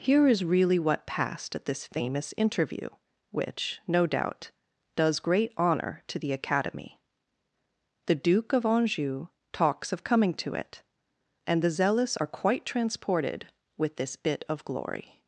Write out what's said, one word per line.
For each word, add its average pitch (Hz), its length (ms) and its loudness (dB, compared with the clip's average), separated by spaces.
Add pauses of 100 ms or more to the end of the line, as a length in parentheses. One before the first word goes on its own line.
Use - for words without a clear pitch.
Here 285 260 6
is 214 160 4
really 180 360 4
what 156 260 0
passed - 480 -4
at - 120 -8
this - 200 -4
famous 131 500 -4
interview, 175 540 -2 (400)
which, - 560 -6
no 175 220 2
doubt, - 420 -4 (460)
does 156 240 2
great 190 380 0
honor 165 500 0
to - 100 -8
the 143 140 -4
Academy. - 680 -4 (1080)
The 175 80 4
Duke 180 360 2
of 240 140 2
Anjou 170 600 0 (260)
talks - 400 0
of 175 100 -6
coming 220 300 4
to - 220 -6
it, - 260 -8 (640)
and 170 160 2
the 170 80 2
zealous 202 480 0
are 151 120 -2
quite - 380 -2
transported - 840 -2 (300)
with 156 200 -2
this - 180 -4
bit - 320 -2
of 156 160 -4
glory." - 540 -8 (120)